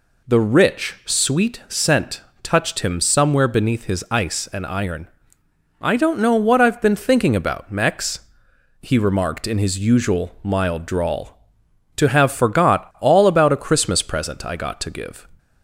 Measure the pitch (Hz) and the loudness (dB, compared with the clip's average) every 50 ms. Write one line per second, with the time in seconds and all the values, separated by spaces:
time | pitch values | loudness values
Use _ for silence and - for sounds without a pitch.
0 | _ _ _ _ _ - 120 117 110 104 117 170 196 - - - - - - - | _ _ _ _ _ 0 2 2 2 4 4 4 4 4 2 -4 -12 -12 -12 -14
1 | _ - - - - - 135 160 208 233 - - - _ - - - - 151 113 | _ -6 -4 -2 -2 0 0 0 0 -2 -4 -10 -16 _ -6 -4 0 2 2 2
2 | - - - - - _ _ _ - - - 165 - - - - - 98 87 85 | 0 -4 -12 -16 -16 _ _ _ -6 0 0 0 0 -2 -8 -4 -4 -2 -2 -2
3 | - - - 143 147 151 147 139 135 127 113 113 107 113 117 113 - - 95 90 | -2 0 2 2 2 2 2 2 2 2 2 0 0 0 -2 -4 -4 -6 -6 -6
4 | - _ 113 117 98 78 - - - - - 101 92 - 92 98 101 90 85 78 | -4 _ -2 -2 -2 -4 -6 -8 -10 -8 -10 -10 -8 -6 -6 -6 -4 -4 -6 -10
5 | 85 - _ _ _ _ _ _ _ _ _ _ _ _ _ _ - 147 240 240 | -12 -16 _ _ _ _ _ _ _ _ _ _ _ _ _ _ -4 -2 0 0
6 | 311 320 330 - 214 233 233 220 208 220 247 254 247 240 226 - - 208 208 - | 0 -2 0 0 0 2 2 2 2 2 4 4 4 2 2 2 0 0 0 0
7 | - - 262 240 208 156 113 95 78 82 64 - - - 104 101 110 151 - - | 2 2 2 4 4 2 2 2 0 -2 -6 -6 -10 -8 -4 -2 -2 -2 -2 -4
8 | - - - - _ _ _ _ _ _ _ _ _ _ _ _ - - 131 117 | -8 -8 -8 -10 _ _ _ _ _ _ _ _ _ _ _ _ -4 0 0 2
9 | 104 98 95 98 92 80 78 - - 104 113 101 104 98 90 95 101 110 120 123 | 2 2 2 2 0 -2 -4 -6 -8 -4 -2 -2 -2 -2 -2 -2 0 2 2 2
10 | 117 110 95 87 87 85 - - - 101 98 95 95 90 85 82 82 - 92 90 | 2 0 -2 -2 -2 -6 -12 -10 -6 -4 -2 0 0 -2 -4 -6 -6 -4 -4 -2
11 | 85 82 76 - - - _ _ _ _ _ _ _ _ _ _ _ _ _ - | -2 -2 -4 -6 -8 -14 _ _ _ _ _ _ _ _ _ _ _ _ _ 0
12 | 151 131 127 147 139 131 - - 127 110 104 165 175 147 101 - - - _ _ | 0 2 4 4 2 2 2 0 0 0 2 2 2 4 2 0 -2 -10 _ _
13 | - 127 160 190 208 196 165 165 156 147 139 135 - - 160 147 - - 90 82 | 2 4 4 6 6 4 4 4 4 2 2 -2 0 -2 0 0 0 -2 -2 -4
14 | - - - 78 78 76 71 - - - 87 80 80 65 - - - - - - | -4 -4 -6 -6 -6 -8 -12 -10 -10 -10 -8 -6 -8 -8 -8 -8 -12 -12 -10 -12
15 | 50 50 - - - _ - _ _ _ _ _ | -12 -12 -14 -18 -20 _ -20 _ _ _ _ _